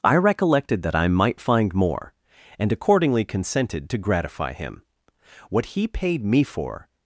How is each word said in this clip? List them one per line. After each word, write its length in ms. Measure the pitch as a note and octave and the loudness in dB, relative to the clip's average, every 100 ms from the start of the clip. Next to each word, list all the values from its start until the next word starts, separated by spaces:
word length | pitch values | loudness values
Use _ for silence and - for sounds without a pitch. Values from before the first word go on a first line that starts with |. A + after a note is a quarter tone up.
I 120 | - | 4
recollected 640 | D#3 G3 G3 F3+ C#3+ - G#2 | 4 4 2 2 2 0 -2
that 140 | E2 | 0
I 120 | D#2+ E2+ | 0 2
might 320 | F2+ G#2+ - | 2 2 0
find 360 | - A#2 G#2+ | 0 2 2
more, 380 | F2+ F2+ C#2+ - _ _ _ - - | 0 0 -2 -10 _ _ _ -20 -4
and 140 | G#2 | -2
accordingly 520 | A2 - G3 D#3+ A#2+ | 0 4 4 4 2
consented 640 | G#2+ G2 F2+ C#3 B2+ D#2 C#2+ | 0 -4 -2 -2 -2 -6 -6
to 100 | A2+ | -4
gratify 540 | F#2+ F2+ D2+ - C2+ | 0 -2 -2 -6 -8
him. 280 | C2 C#2+ - _ _ _ _ _ - - | -6 -12 -12 _ _ _ _ _ -20 -4
What 280 | G#2+ - G3 | -4 -2 -4
he 100 | A3 | -4
paid 380 | - F3+ E3 | -2 -2 -2
me 180 | G#2 C3 | 2 2
for 440 | C#3 - C2 G1+ - _ | 2 -4 -8 -10 -16 _